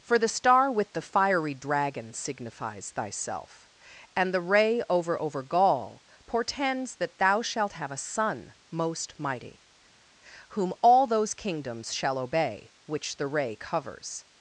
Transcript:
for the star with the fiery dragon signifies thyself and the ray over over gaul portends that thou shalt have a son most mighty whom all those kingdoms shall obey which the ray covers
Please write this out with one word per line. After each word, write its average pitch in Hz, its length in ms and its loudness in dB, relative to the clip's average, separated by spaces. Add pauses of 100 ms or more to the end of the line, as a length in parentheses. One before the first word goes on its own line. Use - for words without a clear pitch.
for 233 160 2
the 226 100 4
star 254 440 4
with 208 220 0
the 165 80 -4
fiery 185 520 2
dragon 135 600 -2
signifies 117 800 -10
thyself - 760 -8 (460)
and 185 180 0
the 185 80 2
ray 214 480 4
over 170 320 2
over 143 220 -4
gaul 135 600 2 (220)
portends 262 720 -4
that - 240 -6
thou 196 240 4
shalt 214 300 -2
have 147 180 -8
a 135 120 -10
son 185 520 -4 (160)
most 165 480 -4
mighty 131 420 -8 (880)
whom 185 340 -2
all 254 240 8
those 220 260 0
kingdoms 131 580 -6
shall 135 280 -2
obey 127 520 -2 (140)
which - 320 -6
the 147 100 -2
ray 135 300 -2
covers - 680 -8 (140)